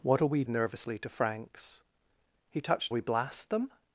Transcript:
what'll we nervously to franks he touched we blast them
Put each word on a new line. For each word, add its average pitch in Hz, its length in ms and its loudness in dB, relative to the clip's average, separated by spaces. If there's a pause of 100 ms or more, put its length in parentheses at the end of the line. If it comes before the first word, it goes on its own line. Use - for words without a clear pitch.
what'll 139 260 4
we 143 180 2
nervously 117 520 -2
to 117 100 -8
franks - 680 -4 (680)
he - 120 -4
touched - 340 0
we 120 100 2
blast 120 480 -2
them 233 220 -2 (240)